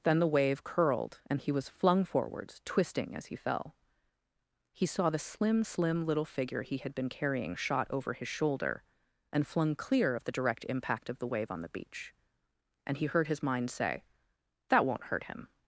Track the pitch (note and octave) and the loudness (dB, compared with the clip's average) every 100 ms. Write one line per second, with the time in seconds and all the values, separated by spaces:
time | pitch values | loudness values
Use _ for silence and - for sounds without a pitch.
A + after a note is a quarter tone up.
0 | E3+ D#3+ E3+ D3 C#3 C#3 - - D#3+ A#2+ | 4 4 6 4 4 0 -2 2 4 4
1 | A1+ - - C#3+ - C#3 - - F#3 F#3 | -2 -8 -4 -2 0 -2 -2 4 6 6
2 | F#3 C3+ - - - - - - - - | 4 0 0 -8 -10 -14 -2 0 0 -2
3 | - - - - - B2 - _ _ _ | -4 -8 -10 -6 -2 -4 -4 _ _ _
4 | _ _ _ _ _ _ _ - F#3 - | _ _ _ _ _ _ _ -4 -2 2
5 | E3+ D#3 - - G#3+ A3+ A3 - E3+ E3 | 0 0 -6 -2 0 2 0 0 0 2
6 | D#3+ D3+ D#3 - C3 B2+ A2+ C3+ C#3+ C#3 | 0 0 -2 -4 -2 -4 -4 -4 -4 -4
7 | B2+ - D3 C3 E2+ F2 - C3+ - C3+ | -4 -2 -2 0 -2 -4 -2 -2 -2 -4
8 | C3 A#2+ B2 - D3+ C3+ C2+ - _ _ | -4 -6 -8 -2 -2 0 -2 -4 _ _
9 | _ _ _ D3 C#3 E3+ D#3 D3 - C4+ | _ _ _ -2 0 2 0 0 0 2
10 | D#3+ A#2+ - C3 B2+ A2+ - B2+ - A#2 | 2 0 -2 0 0 0 -4 -4 -2 -2
11 | - B2+ A#2+ A2+ A2 E2+ E2+ F#2+ - - | -4 -6 -2 -2 -2 -6 -6 -8 -10 -14
12 | - _ _ _ _ _ _ _ - C3+ | -16 _ _ _ _ _ _ _ -6 -2
13 | D3 E3+ D3+ D3+ C#3 B2+ A#2+ - G2+ B1+ | 0 0 0 0 0 0 -2 -2 -2 -4
14 | _ _ _ _ _ _ _ B3+ C3+ A2+ | _ _ _ _ _ _ _ 4 4 -2
15 | - - - - - _ | -4 -4 -4 -14 -16 _